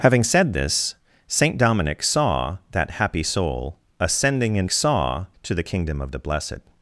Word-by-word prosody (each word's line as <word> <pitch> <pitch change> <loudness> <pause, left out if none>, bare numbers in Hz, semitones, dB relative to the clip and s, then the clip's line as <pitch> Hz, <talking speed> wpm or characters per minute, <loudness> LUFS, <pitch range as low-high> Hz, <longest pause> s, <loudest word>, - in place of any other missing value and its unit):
Having 130 -2 +6
said 170 +9 +4
this, 70 +1 +1 0.3
Saint 150 +2 +2
Dominic 105 -11 +2
saw 65 +7 +1
that - - -2
happy 80 - 0
soul 60 -5 -3 0.2
ascending 130 -6 +2
in 95 -2 0
saw 90 - +1 0.2
to - - -4
the 85 - -2
kingdom 80 -7 -4
of 70 -1 -8
the - - -8
blessed. 75 0 -6
90 Hz, 160 wpm, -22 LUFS, -, 0.3 s, Having